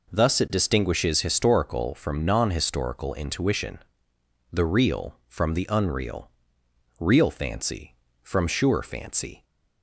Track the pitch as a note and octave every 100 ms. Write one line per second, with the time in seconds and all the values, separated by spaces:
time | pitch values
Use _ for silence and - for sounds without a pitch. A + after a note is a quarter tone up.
0 | _ F#2+ B2+ - - F#2 - A2 F2+ E2+
1 | F2 D#2 F2 - A#2+ G#2+ D2 A#1+ A#1+ -
2 | - D2 E2 A2 A2+ E2 - C#2+ B1 A#1+
3 | C#2 A1+ C#2+ - F2+ G#2 - E2+ _ _
4 | _ _ _ _ _ F2 E2 G2+ A#2+ G#1+
5 | G1+ - _ - E2 D#2+ F#2 G#2+ F#2+ C2
6 | A#1+ - - _ _ _ _ _ _ _
7 | E2 C3 A#2 - C2 A1 - G#1 - _
8 | _ _ - F#2+ E2+ - C3+ E2+ - -
9 | - - A#2 - _ _ _ _